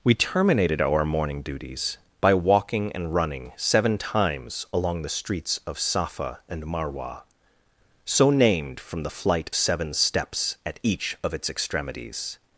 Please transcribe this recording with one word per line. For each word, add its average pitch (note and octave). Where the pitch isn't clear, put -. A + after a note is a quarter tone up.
We A#2+
terminated A2
our D2+
morning D2
duties C2+
by G2
walking G2+
and E2+
running C#2+
seven A2
times D2
along F2
the C#2+
streets -
of D#2+
Safa D#2
and D#2
Marwa, D2
so -
named F2+
from -
the C#2+
flight E2+
seven D#2+
steps -
at -
each -
of D#2+
its D#2
extremities. -